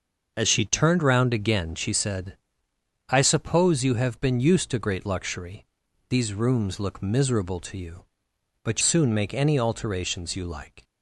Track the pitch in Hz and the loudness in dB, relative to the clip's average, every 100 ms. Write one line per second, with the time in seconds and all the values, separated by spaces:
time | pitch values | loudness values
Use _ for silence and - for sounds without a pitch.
0 | _ _ _ - 107 - 107 - 156 175 | _ _ _ -2 0 0 0 2 2 2
1 | 143 127 127 117 104 104 82 82 - 104 | 2 4 2 0 0 0 -2 -6 -4 -4
2 | 107 95 92 - _ _ _ _ _ _ | -4 -6 -8 -16 _ _ _ _ _ _
3 | - 135 139 156 - 165 185 143 131 117 | 0 2 4 0 2 2 4 2 0 0
4 | 127 117 135 123 135 185 - 120 104 92 | -2 -2 -2 2 4 4 2 -4 -2 -4
5 | 101 90 - - 87 101 _ _ _ _ | -2 -4 -4 -8 -10 -16 _ _ _ _
6 | _ 127 113 101 120 127 98 92 95 - | _ -2 -2 0 0 2 0 -2 -6 -4
7 | 98 117 135 117 90 90 - 98 85 90 | -2 0 2 0 -2 -6 -8 -10 -12 -14
8 | - _ _ _ _ _ - 110 - 170 | -20 _ _ _ _ _ -4 0 2 4
9 | 135 107 101 117 147 147 117 110 113 92 | 4 2 0 0 2 2 0 -2 -4 -4
10 | 87 - 85 98 87 80 - - _ _ | -4 -6 -6 -6 -6 -8 -12 -20 _ _